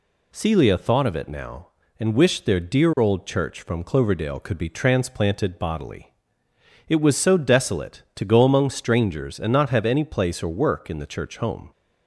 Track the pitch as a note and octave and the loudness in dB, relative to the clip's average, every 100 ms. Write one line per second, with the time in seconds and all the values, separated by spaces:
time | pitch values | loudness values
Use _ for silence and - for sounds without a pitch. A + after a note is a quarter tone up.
0 | _ _ _ - G#3 G#3+ B2 F2+ - G#2+ | _ _ _ -4 2 4 4 2 2 0
1 | C3 D#2+ C2 C#2+ B1 B1 - _ _ _ | 0 -4 -8 -10 -12 -14 -18 _ _ _
2 | A2+ A2 F3+ - - F#2 F2 B2+ E3 D3+ | -2 2 2 2 0 -2 0 0 2 2
3 | G#2+ F#2+ - F#2+ D#2 - - E2+ F2 C3+ | 0 0 -4 -6 -6 -10 -10 -8 -2 0
4 | A2 E2+ D2 C2+ - F2 E2 - B2+ C3 | 2 0 -4 -8 -8 -6 -6 -2 0 0
5 | B2+ - G#2 G2 G2 F#2 E2+ D#2+ B1 G1+ | -2 -2 -2 0 -4 -4 -6 -6 -10 -16
6 | - _ _ _ _ _ _ _ _ D#3+ | -20 _ _ _ _ _ _ _ _ 2
7 | D3+ C3+ F#3 F#3+ C3+ B2+ - E2 A#1 - | 2 4 2 2 4 2 2 -6 -8 -16
8 | _ - G2 A2+ C3 C#3 C#3 - - A#2 | _ -10 4 6 6 4 2 -4 0 2
9 | G#2+ D2+ C#2 - G#2 C3+ C#3+ B2+ G#2+ C3+ | 2 -4 -10 -6 0 0 2 0 0 -2
10 | D3 - F2+ E2+ E2+ F2 C#3+ D#2 - D#2+ | -2 -2 -2 -2 -6 -2 -2 -2 -6 -10
11 | C#2+ - D2 - A#2 A#1 - _ _ _ | -8 -8 -10 -6 -6 -6 -14 _ _ _